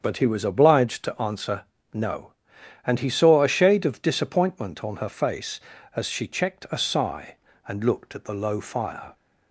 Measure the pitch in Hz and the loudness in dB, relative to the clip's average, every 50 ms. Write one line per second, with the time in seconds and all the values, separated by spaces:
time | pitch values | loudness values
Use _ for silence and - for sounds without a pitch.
0 | - 113 - - 135 117 110 101 101 104 92 110 143 160 156 135 123 113 - - | -2 -4 0 2 0 2 2 0 -2 -2 4 6 8 8 8 6 4 2 -2 -8
1 | - - - - 117 104 104 98 - - 101 101 - _ _ _ _ _ - 107 | -8 -8 -6 -4 -4 -4 -4 -6 -4 -6 -6 -6 -8 _ _ _ _ _ -6 -4
2 | 110 101 76 71 - - _ _ _ _ _ - - - - _ _ - 123 - | -4 -4 -4 -8 -10 -16 _ _ _ _ _ -20 -20 -20 -20 _ _ -2 -2 0
3 | - - - - 170 160 160 147 143 135 - - 180 190 208 208 - 147 113 - | -2 -4 0 4 6 8 8 6 6 2 4 4 6 6 6 4 2 -2 -4 0
4 | - 165 - - 147 - - 175 180 185 185 _ 110 95 78 - - 107 104 - | -2 -2 0 0 -4 0 0 0 0 0 -2 _ -8 -8 -8 -8 -8 -10 -6 -6
5 | 110 101 - - 151 127 92 - - - - - - - - - - - _ 117 | -8 -8 -4 -2 -2 -2 -2 -4 -8 -10 -12 -12 -14 -20 -20 -20 -20 -8 _ -6
6 | 110 - - - 120 - - - 180 190 - _ - - - 131 - - - 151 | -6 -4 -6 -6 -8 -6 -2 -2 -2 -2 -4 _ -10 -10 -6 -4 -4 -2 0 0
7 | 127 90 71 76 73 - - _ _ _ _ _ _ - 101 101 110 120 101 - | 0 -2 -4 -10 -14 -18 -20 _ _ _ _ _ _ -8 -6 0 0 0 0 0
8 | - _ - - _ - 104 101 104 107 104 104 - - - 123 110 85 78 76 | -6 _ -18 -14 _ -8 -6 -4 -4 -4 -4 -4 -6 -6 -6 -6 -6 -6 -8 -12
9 | 71 69 - _ _ _ _ _ _ _ | -16 -16 -20 _ _ _ _ _ _ _